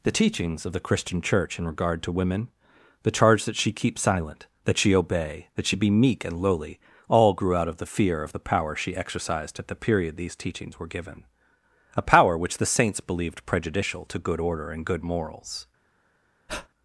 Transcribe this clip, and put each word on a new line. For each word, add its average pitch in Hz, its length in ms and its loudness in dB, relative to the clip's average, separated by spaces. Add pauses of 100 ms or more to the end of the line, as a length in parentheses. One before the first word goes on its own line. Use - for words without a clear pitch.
The 117 80 2
teachings 87 540 0
of 90 80 -6
the 92 60 -2
Christian - 420 -2
Church - 380 0
in 85 80 -4
regard 85 360 -2
to 90 80 -4
women, 92 380 -2 (540)
the 113 80 2
charge 110 340 6
that 110 100 -6
she - 160 0
keep - 280 -2
silent, 85 480 -2 (180)
that - 140 0
she 98 160 6
obey, 82 600 0
that 104 120 -4
she - 80 0
be 101 160 2
meek 113 340 4
and 85 160 -6
lowly 80 380 -2 (280)
all 113 260 6
grew 90 220 0
out 85 120 0
of 85 100 -6
the - 80 -8
fear 85 380 0
of 76 100 -10
the - 80 -10
power 78 380 -2
she 90 180 -6
exercised 87 640 -6
at - 80 -12
the - 80 -10
period 90 400 0
these 87 220 -8
teachings - 420 -10
were 85 80 -10
given - 380 -12 (720)
a - 60 0
power 113 340 6
which 85 220 -4
the 110 80 0
saints 110 340 0
believed 87 440 -6
prejudicial 87 600 -4
to - 140 -8
good 85 200 -4
order 82 320 -4
and 80 140 -8
good 82 180 -2
morals. 85 640 -6 (1200)